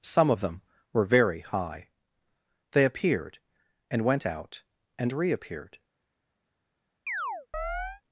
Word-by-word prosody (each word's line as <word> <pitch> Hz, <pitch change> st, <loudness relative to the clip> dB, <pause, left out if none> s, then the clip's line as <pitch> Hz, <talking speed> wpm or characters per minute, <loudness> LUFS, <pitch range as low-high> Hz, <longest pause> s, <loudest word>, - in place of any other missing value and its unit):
Some 160 Hz, -5 st, +6 dB
of 115 Hz, -5 st, +3 dB
them 90 Hz, -2 st, -4 dB, 0.3 s
were 110 Hz, -3 st, +4 dB
very 125 Hz, +5 st, +5 dB
high. -, -, -6 dB, 0.8 s
They 140 Hz, -1 st, +7 dB
appeared 130 Hz, -, 0 dB, 0.5 s
and 115 Hz, -1 st, 0 dB
went 135 Hz, +2 st, +2 dB
out -, -, -7 dB, 0.4 s
and 120 Hz, 0 st, -1 dB
reappeared. 170 Hz, +6 st, -3 dB
125 Hz, 95 wpm, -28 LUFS, 110-140 Hz, 0.8 s, They